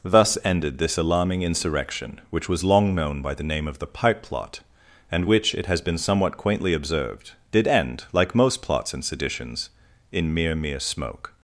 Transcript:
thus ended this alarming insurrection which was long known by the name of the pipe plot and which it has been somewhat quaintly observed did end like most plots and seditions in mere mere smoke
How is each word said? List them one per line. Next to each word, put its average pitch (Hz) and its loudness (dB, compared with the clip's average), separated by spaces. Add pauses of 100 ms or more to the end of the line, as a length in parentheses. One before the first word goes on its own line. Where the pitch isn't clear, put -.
thus 104 6
ended 78 0
this 80 0
alarming 90 2
insurrection 76 -4 (100)
which 82 -4
was 85 0
long 98 6
known 73 -2
by 69 -4
the 73 -8
name 76 -2
of 73 -8
the - -6
pipe - 0
plot - -8 (500)
and 87 0
which 107 2
it - -6
has 87 0
been 85 -2
somewhat 95 0
quaintly 98 0
observed 73 -4 (200)
did 220 4
end 71 0
like 90 2
most 123 4
plots - -2
and 65 -8
seditions 64 -8 (420)
in 85 -2
mere 82 0
mere 73 -4
smoke - -8 (140)